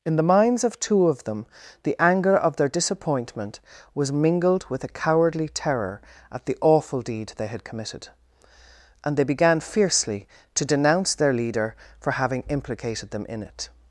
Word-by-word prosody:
In 160 -1 -1
the 160 - +3
minds 215 +8 +5
of 235 -2 -1
two 195 -5 +3
of 150 -7 -1
them 105 0 -7 0.4
the - - -1
anger 185 +3 +5
of 165 -6 +2
their 145 -3 +1
disappointment 140 - -3 0.3
was 140 -1 -2
mingled 175 +5 +2
with 130 0 -6
a - - -5
cowardly 160 0 +1
terror 115 - -3 0.3
at - - -11
the - - -3
awful 155 -4 +3
deed 110 -3 -8
they 110 - -5
had 115 0 -11
committed, 110 -2 -11 0.9
and 145 0 -3
they 145 - +5
began 160 +4 +3
fiercely 145 - +1 0.3
to 150 - +2
denounce 150 +6 +3
their 145 -3 +2
leader 115 -2 -2 0.2
for - - -2
having 130 +1 -2
implicated 115 -6 -6
them 105 -1 -7
in 110 -2 -9
it. 75 -8 -11
145 Hz, 170 wpm, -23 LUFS, 115-165 Hz, 0.9 s, minds